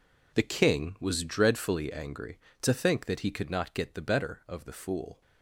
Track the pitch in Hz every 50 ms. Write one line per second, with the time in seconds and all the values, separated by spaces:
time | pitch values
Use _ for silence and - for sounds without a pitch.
0 | _ _ _ _ _ _ _ - - _ - - 185 151 82 71 76 87 95 -
1 | - 95 90 82 87 82 - - 107 110 117 - - - 92 82 76 69 - 80
2 | 78 71 71 - - - - _ _ - _ _ - 131 123 - - 180 165 -
3 | - - 92 - - 98 - - 101 76 92 92 87 - _ - 85 - _ -
4 | 78 92 107 139 - - - - _ - 90 80 - 65 - - - 92 95 82
5 | 58 - - _ _ _ _ _